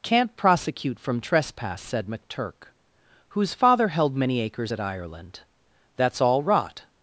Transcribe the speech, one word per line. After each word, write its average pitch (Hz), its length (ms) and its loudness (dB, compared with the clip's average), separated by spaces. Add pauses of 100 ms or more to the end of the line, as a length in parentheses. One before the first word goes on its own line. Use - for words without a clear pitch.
'Can't 233 320 2
prosecute 160 640 0
from 120 220 -2
trespass," 120 600 -2
said 107 260 -4
McTurk, - 680 -10 (560)
whose 202 240 -2
father 240 360 4
held 151 260 0
many 131 240 0
acres 110 340 -4
at 107 80 -4
Ireland. 90 640 -8 (560)
"That's 127 240 0
all 131 220 2
rot!" 147 420 -2 (180)